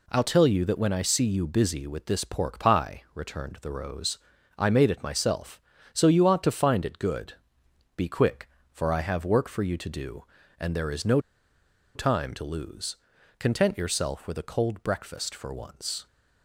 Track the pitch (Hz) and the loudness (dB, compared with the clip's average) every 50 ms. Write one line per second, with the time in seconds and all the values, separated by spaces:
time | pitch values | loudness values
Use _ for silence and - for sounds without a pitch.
0 | _ - - 127 123 - - 175 170 139 104 90 90 92 101 - 110 104 95 92 | _ 0 0 0 0 4 6 6 6 8 6 4 2 2 0 0 0 0 0 0
1 | 90 - - - 127 110 98 98 87 76 76 113 113 87 82 71 69 71 73 78 | 0 0 0 2 2 2 2 0 0 0 2 2 2 2 0 -6 -8 -8 -10 -10
2 | _ - 101 - - - - - 90 67 - - - 117 110 87 65 50 50 - | _ -2 -2 -2 -2 -6 -4 -4 -4 -4 -4 2 4 4 4 4 2 -2 -12 -16
3 | _ _ _ - - - - - 67 69 - - - 76 71 67 69 69 64 - | _ _ _ -12 -12 -10 -8 -10 -10 -10 -12 -10 -10 -8 -8 -6 -8 -8 -10 -8
4 | - - - _ _ _ _ _ _ _ _ - 101 104 107 123 143 113 85 - | -6 -6 -8 _ _ _ _ _ _ _ _ -2 0 4 6 6 4 4 2 -2
5 | - 71 73 - - 117 - - - - - _ _ _ _ _ - - _ - | -4 -6 -4 -2 0 0 -2 -2 -6 -16 -20 _ _ _ _ _ -20 -10 _ 4
6 | - 156 160 175 180 185 190 185 - 156 - - - 139 127 98 78 71 - _ | 6 6 6 8 6 6 4 4 2 0 0 2 2 2 2 2 0 -4 -6 _
7 | - 95 76 58 52 - - _ _ _ _ _ _ _ _ _ _ _ _ - | -2 -2 -2 -4 -8 -12 -18 _ _ _ _ _ _ _ _ _ _ _ _ -6
8 | 92 85 - - 131 92 - - - _ _ _ _ _ _ - 82 80 82 80 | -4 -4 2 2 2 2 2 -4 -20 _ _ _ _ _ _ -4 -2 0 0 0
9 | 80 95 92 85 82 87 104 123 131 - - - 101 92 87 85 - 80 73 76 | -2 -2 -4 -4 0 2 0 0 0 -2 -4 -4 -2 -2 -2 -4 -6 -8 -8 -8
10 | 67 65 57 - - _ _ _ _ _ _ _ - 87 82 82 80 76 73 73 | -8 -8 -10 -14 -18 _ _ _ _ _ _ _ -4 -4 -2 -2 -2 -4 -6 -4
11 | - 104 123 143 - _ _ _ _ _ _ _ _ _ _ _ _ _ _ - | 0 2 2 2 2 _ _ _ _ _ _ _ _ _ _ _ _ _ _ -2
12 | - 139 123 87 71 64 - - - 71 80 80 69 - - - - - - _ | 0 0 0 0 -2 -6 -8 -8 -8 -6 -6 -6 -6 -8 -12 -10 -10 -10 -10 _
13 | _ _ _ _ _ _ _ _ - 120 117 - 196 202 - - 87 85 - - | _ _ _ _ _ _ _ _ -2 -2 2 2 2 0 2 -2 -4 -2 -2 -2
14 | 85 69 71 - - - 82 - - - - 117 117 117 110 98 _ 107 95 - | -2 -2 -4 -6 -8 -8 -8 -8 -8 -4 -2 0 0 0 -2 -4 _ -4 -4 -4
15 | - - - - - - - - - 67 67 62 57 - - _ - - - - | -6 -16 -10 -10 -10 -10 -10 -10 -12 -10 -10 -10 -12 -14 -16 _ -10 -10 -10 -10
16 | - _ _ _ _ _ _ _ | -12 _ _ _ _ _ _ _